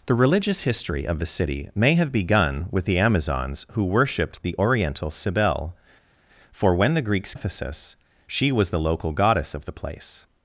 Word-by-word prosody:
The 125 - +3
religious 190 - +3
history 80 - -1
of 85 -2 -3
the - - -4
city 70 0 -2
may 120 +9 +5
have 170 -4 +2
begun 90 - +2
with 95 -2 -2
the 95 -3 +1
Amazons 75 - 0
who 110 -4 0
worshipped 115 +9 0
the 90 -1 -5
Oriental 95 - 0
Cybele, 90 -1 0 0.8
for 90 - +3
when 100 - +3
the 160 - +2
Greeks 100 -4 -1
Ephesus 70 +1 -4 0.3
she 135 +1 +1
was 105 -8 +1
the 85 - -1
local 80 0 -2
goddess - - +2
of - - -10
the - - -9
place. - - -9
95 Hz, 170 wpm, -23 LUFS, 80-120 Hz, 0.8 s, may